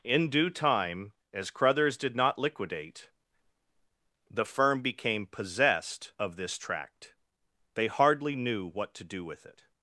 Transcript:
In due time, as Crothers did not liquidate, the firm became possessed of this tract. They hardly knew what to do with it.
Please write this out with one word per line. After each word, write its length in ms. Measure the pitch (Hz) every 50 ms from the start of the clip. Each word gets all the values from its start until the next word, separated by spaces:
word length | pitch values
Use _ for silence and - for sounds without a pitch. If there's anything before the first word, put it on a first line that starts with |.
| _
In 260 | 120 127 151 165 151
due 200 | 127 147 165 180
time, 640 | 180 - 151 147 127 104 92 87 87 92 101 104 _ _ _ _ -
as 180 | 98 95 -
Crothers 440 | _ - 135 131 135 147 151 147 135
did 200 | - 143 131 117
not 240 | 123 127 135 - -
liquidate, 680 | 131 - - - 101 80 85 80 76 78 - - - _ _ _ _ _ _ _ _ _ _ _ _ _ _ _ _ _ _ _ _ _ _ _ _ _
the 160 | 101 113 110
firm 360 | - - - 135 139 139 131
became 460 | 123 131 117 - - 120 110 107 101
possessed 880 | - - - 104 95 87 107 139 143 95 82 - - - - - - _ -
of 180 | 104 95 85
this 200 | 87 92 87 -
tract. 580 | - - - 90 78 69 - _ _ - - _ _ _ _ _ _ _ _ _ _ _ _ _
They 120 | - 113
hardly 480 | - - - 139 147 151 143 147 147 143
knew 320 | 131 123 120 113 101 92 87
what 260 | 80 101 104 - _
to 100 | - 95
do 200 | 80 92 92 87
with 200 | 80 73 - -
it. 200 | - - - _ _ _ _